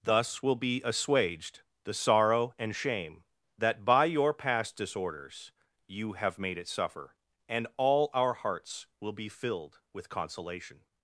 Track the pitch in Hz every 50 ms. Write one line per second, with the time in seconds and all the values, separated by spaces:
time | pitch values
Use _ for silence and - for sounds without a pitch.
0 | - 113 110 110 117 - - - - 135 131 117 127 123 123 131 - 113 110 -
1 | - - 143 135 104 87 87 80 - - - - _ _ _ _ _ 104 98 -
2 | - 127 110 107 107 110 113 117 120 123 - - 113 110 104 - - 139 120 98
3 | 85 78 78 - _ _ _ _ _ _ _ - 110 113 - - 101 120 120 135
4 | 151 170 165 147 143 151 151 - - 139 120 113 110 - - - 104 - - 104
5 | 92 87 76 71 69 67 - - - - _ _ _ _ _ _ _ - 95 104
6 | 110 110 98 92 107 98 90 - 95 92 90 87 87 - - - 90 85 - -
7 | 69 - _ _ _ _ _ _ _ - 117 117 113 - _ - 131 135 139 147
8 | 151 147 - 127 127 127 117 - - 107 92 78 _ - - - - _ _ _
9 | 104 107 104 104 110 104 - - - 123 107 87 76 73 _ _ _ _ - 98
10 | 87 - - 95 82 76 - - 85 87 90 90 - - 71 73 _ _ _ _